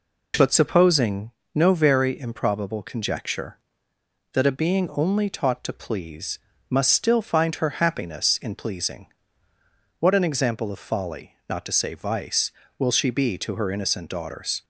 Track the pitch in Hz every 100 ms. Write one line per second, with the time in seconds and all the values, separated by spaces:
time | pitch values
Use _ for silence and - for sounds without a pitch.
0 | _ _ _ - 135 - 151 170 180 156
1 | 110 98 107 _ _ 147 175 175 151 131
2 | 131 - 123 113 117 104 101 107 - 120
3 | 104 78 - - 71 - _ _ _ _
4 | _ _ _ 131 135 131 160 190 185 -
5 | 170 202 208 - 135 123 - - - 107
6 | 82 78 - - _ _ _ 127 135 -
7 | - 233 - 160 165 - 156 - 170 147
8 | 87 76 - - 117 98 117 92 - 65
9 | - _ _ _ _ _ _ _ _ _
10 | 175 196 175 139 127 113 107 98 - 104
11 | 90 76 64 _ - 87 - - 80 80
12 | 101 107 73 - - _ _ _ 127 -
13 | 127 120 135 92 - 101 101 98 - -
14 | 82 90 80 62 - -